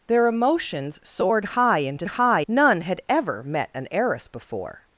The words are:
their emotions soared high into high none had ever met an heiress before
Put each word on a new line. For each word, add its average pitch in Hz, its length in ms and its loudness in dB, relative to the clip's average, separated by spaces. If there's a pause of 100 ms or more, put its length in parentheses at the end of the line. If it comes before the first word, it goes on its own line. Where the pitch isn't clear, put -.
their 233 200 4
emotions 233 800 0
soared 202 380 0
high 240 340 2
into 143 280 -4
high 240 400 2
none 240 360 4
had 180 260 -4
ever 175 340 0
met 143 320 -4
an 131 160 -8
heiress 185 380 -2
before - 580 -10 (100)